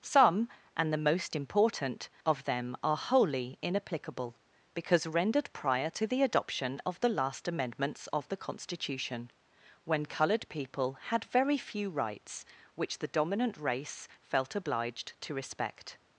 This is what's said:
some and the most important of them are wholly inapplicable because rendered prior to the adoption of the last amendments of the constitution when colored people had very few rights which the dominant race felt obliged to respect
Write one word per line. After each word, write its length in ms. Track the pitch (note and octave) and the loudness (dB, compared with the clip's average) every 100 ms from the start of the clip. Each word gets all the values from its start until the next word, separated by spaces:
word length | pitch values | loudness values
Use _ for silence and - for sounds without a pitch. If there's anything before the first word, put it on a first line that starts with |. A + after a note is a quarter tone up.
some 460 | - C#4 A3 F3+ A#3 - _ | 4 8 8 6 -2 -6 _
and 160 | - D#3+ | -2 0
the 140 | D3+ | 2
most 300 | D3+ F3+ - | 4 2 0
important 720 | D3+ C#3 G#3 A3 - C3+ - - - | -4 0 4 2 2 -4 -4 -12 -4
of 200 | - D3+ | 0 0
them 300 | - B2 B2 B2 | 0 -2 -4 -2
are 140 | D#3 D3+ | 0 0
wholly 600 | - C4 F#3 C3+ B2 C3 | 4 4 4 2 -4 -6
inapplicable 760 | E3+ F#3+ - D#3+ - C3 A#2+ - _ _ _ | -2 -2 -2 -6 -6 -6 -6 -8 _ _ _
because 320 | - - E3+ D#3+ | -10 4 2 4
rendered 460 | E3 G3 C#4 - | 0 2 0 -2
prior 380 | - D3 B2+ D3+ | -4 0 2 0
to 160 | - G#3+ | -2 -2
the 160 | B3+ | 2
adoption 580 | C4+ D#3 - - B2+ C3+ - | 2 2 0 -4 -4 -4 -6
of 120 | E3+ | 0
the 100 | A#3+ | 0
last 380 | F3 C3+ - - | 2 -2 -2 -4
amendments 580 | E3+ B2 A#2 C#3+ - - | -2 -4 -2 -4 -4 -4
of 180 | D3+ - | -4 -4
the 80 | G3 | -6
constitution 920 | - - - F3 - C3+ - A#2+ A#2+ _ _ _ - - | -6 -10 -10 -8 -6 -6 -6 -8 -10 _ _ _ -20 -18
when 220 | - D#3 D3 | -2 -2 -2
colored 420 | - D#3+ A3 - | 2 4 4 0
people 460 | D#3+ C3+ - C3 | -6 -6 -2 -4
had 300 | C3+ - A3+ - | -4 -2 -2 2
very 320 | B3+ C4+ D4 | 2 2 0
few 320 | - G#3 G3+ | -2 -4 -2
rights 560 | D3+ A2+ G#2+ - - - - - - | -2 -2 -4 -12 -16 -16 -20 -18 -4
which 240 | E3 - | -4 -2
the 80 | D3 | -2
dominant 500 | D#3+ D#3 G3+ B3 D#3 | 0 2 2 0 0
race 500 | D3 B2 D3 - - - | -2 -2 -4 -14 -16 -20
felt 340 | _ C3+ C3 G3+ | _ 0 0 -4
obliged 640 | E3+ A#2 A#2 - - - | -2 -2 -2 -6 -12 -12
to 140 | - | -6
respect 640 | C3+ C3+ - A2+ - - - _ | -6 -6 -6 -6 -6 -18 -18 _